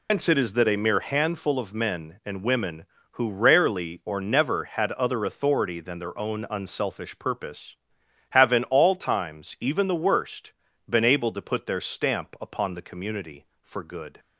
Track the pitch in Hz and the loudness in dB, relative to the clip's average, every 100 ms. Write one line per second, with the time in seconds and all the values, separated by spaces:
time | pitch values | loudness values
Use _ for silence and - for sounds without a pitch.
0 | - 208 - 147 117 107 110 104 110 101 | 0 0 4 4 4 4 4 4 2 2
1 | - 143 160 170 151 131 104 110 113 87 | 0 0 0 0 -2 -2 -2 -2 -2 -2
2 | 78 95 104 98 104 127 92 80 - _ | -8 -12 -8 -4 0 0 0 -6 -16 _
3 | _ - 117 95 120 170 156 95 85 87 | _ -6 -4 4 6 6 4 0 -4 -8
4 | - 98 98 131 143 90 80 - 104 - | -6 -4 0 2 2 -2 -4 -4 -2 0
5 | 127 120 101 - 143 135 98 85 82 87 | -2 0 -4 -2 0 2 0 -4 -8 -8
6 | 87 - 107 107 110 104 95 - 101 - | -8 -6 -4 -4 -4 -6 -6 -4 -4 -4
7 | 85 - 131 123 76 73 - - _ _ | -14 -6 -6 -6 -8 -12 -18 -20 _ _
8 | _ _ _ 131 127 120 120 135 170 180 | _ _ _ 6 8 6 4 4 4 2
9 | - 107 82 78 - - 123 151 190 170 | -2 -2 -2 -8 -16 -6 -2 0 0 0
10 | 175 139 78 - - _ _ _ - 113 | 2 2 0 -14 -18 _ _ _ -2 2
11 | 117 143 120 98 - 123 - 92 - - | 4 4 0 -4 -4 -4 -2 -4 -4 -4
12 | 143 104 82 - 123 - 98 87 - 87 | -2 -2 -4 -12 -10 -4 -2 -4 -10 -8
13 | 101 107 78 71 _ _ _ 101 80 87 | -6 -6 -8 -16 _ _ _ -12 -10 -12
14 | 76 71 _ | -12 -16 _